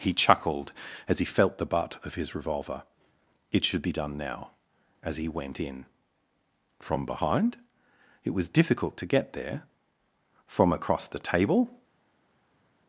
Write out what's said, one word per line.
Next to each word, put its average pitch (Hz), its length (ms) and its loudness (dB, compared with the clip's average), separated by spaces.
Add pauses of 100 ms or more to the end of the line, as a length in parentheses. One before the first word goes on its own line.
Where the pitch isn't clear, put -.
He 92 120 0
chuckled 76 600 2 (340)
as 95 120 2
he 92 60 2
felt - 340 2
the 85 60 0
butt 82 380 -2
of - 120 -12
his 80 180 -6
revolver. 73 480 -6 (680)
It 98 120 2
should 80 200 0
be 90 80 -2
done 73 260 -4
now, 69 320 -8 (540)
as 78 140 -4
he 80 100 -4
went 73 320 -6
in. 67 260 -8 (960)
From 69 260 -2
behind? 110 520 0 (680)
It - 80 -2
was 90 180 0
difficult - 480 2
to - 80 -6
get - 280 0
there. 73 280 -6 (880)
From 87 260 4
across - 340 -2
the - 120 -8
table? 151 580 2 (1120)